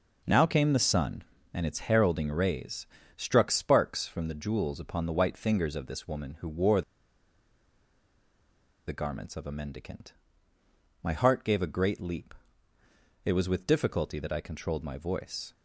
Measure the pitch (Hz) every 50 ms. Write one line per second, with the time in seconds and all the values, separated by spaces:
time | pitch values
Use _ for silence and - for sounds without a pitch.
0 | _ _ _ _ _ - 90 120 151 151 - 151 147 151 143 123 - - - 92
1 | 73 55 50 50 - _ _ _ _ _ - 87 85 76 - - - - 110 113
2 | 107 90 82 78 78 73 73 80 92 95 78 64 - - - - - _ - -
3 | - - _ - - - - 123 104 - - - - - 139 127 78 - - -
4 | - - - 85 82 80 78 76 - 104 110 110 87 73 71 76 78 - - 87
5 | 82 82 82 85 92 - - - - 110 110 98 85 76 73 78 67 64 65 -
6 | - - 78 73 73 67 78 - - 80 78 82 90 104 107 95 82 _ _ _
7 | _ _ _ _ _ _ _ _ _ _ _ _ _ _ _ _ _ _ _ _
8 | _ _ _ _ _ _ _ _ _ _ _ _ _ _ _ _ _ - 76 -
9 | 76 73 69 55 50 - - - 73 73 73 73 73 73 67 65 - - - -
10 | - - _ _ _ _ _ _ _ _ _ _ _ _ _ _ _ _ _ _
11 | - 85 80 76 120 131 131 - - - 107 92 90 78 73 92 95 101 101 -
12 | 90 87 87 80 - - - - _ _ _ _ _ _ _ _ _ _ _ _
13 | _ _ _ _ _ 101 90 92 90 90 92 87 - - 151 147 - 110 - 90
14 | 78 - - 76 73 - 78 76 - - 80 - - 85 80 76 76 73 69 76
15 | 78 87 92 - - - - - - - _ _